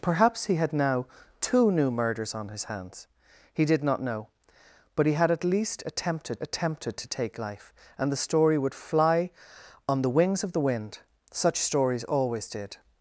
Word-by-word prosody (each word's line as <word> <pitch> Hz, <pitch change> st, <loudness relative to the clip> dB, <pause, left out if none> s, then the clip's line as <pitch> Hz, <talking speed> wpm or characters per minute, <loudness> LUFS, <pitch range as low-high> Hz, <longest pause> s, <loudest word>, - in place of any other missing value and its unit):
Perhaps 225 Hz, +7 st, +3 dB
he 195 Hz, -, +2 dB
had 160 Hz, -2 st, 0 dB
now 135 Hz, -4 st, +1 dB, 0.4 s
two 245 Hz, -4 st, +5 dB
new 150 Hz, -7 st, +2 dB
murders 115 Hz, -2 st, -2 dB
on 110 Hz, -2 st, -8 dB
his 105 Hz, -1 st, -5 dB
hands; 100 Hz, -4 st, -10 dB, 0.5 s
he 155 Hz, -, +3 dB
did 160 Hz, -1 st, +3 dB
not 140 Hz, -2 st, +1 dB
know, 110 Hz, -4 st, -5 dB, 0.7 s
but 150 Hz, -, +3 dB
he 155 Hz, -, +4 dB
had 165 Hz, +2 st, +4 dB
at 170 Hz, 0 st, +1 dB
least 205 Hz, +5 st, 0 dB
attempted 165 Hz, -3 st, -4 dB
attempted 155 Hz, -, -4 dB
to 120 Hz, -, -7 dB
take 115 Hz, -, -4 dB
life, 105 Hz, -3 st, -9 dB, 0.2 s
and 135 Hz, +1 st, 0 dB
the 140 Hz, -, -2 dB
story 155 Hz, +2 st, +4 dB
would 135 Hz, -2 st, -1 dB
fly 165 Hz, +2 st, +2 dB, 0.6 s
on 135 Hz, -1 st, +1 dB
the 130 Hz, -, +2 dB
wings 175 Hz, +9 st, +3 dB
of 195 Hz, -4 st, -5 dB
the 160 Hz, -4 st, +1 dB
wind; 115 Hz, -6 st, -2 dB, 0.3 s
such -, -, +2 dB
stories 130 Hz, -5 st, +2 dB
always 125 Hz, -7 st, -1 dB
did. 100 Hz, -2 st, -9 dB
140 Hz, 180 wpm, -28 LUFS, 120-165 Hz, 0.7 s, two